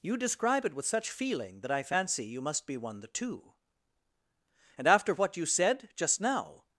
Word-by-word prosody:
"You 220 +10 -3
describe 250 +1 +1
it - - -1
with 140 0 -7
such 225 +5 0
feeling 100 - -5
that 130 - -6
I 140 0 0
fancy 185 -2 0
you 120 +5 -9
must 150 +2 -2
be 140 -3 -7
one 115 -4 -9
the 110 - -16
two." 240 - -7 1.2
"And - - -1
after 205 0 +7
what 195 -2 0
you 170 -2 -4
said, 215 - +3
just 165 +2 +3
now! 260 +5 -2
180 Hz, 195 wpm, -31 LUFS, 135-230 Hz, 1.2 s, after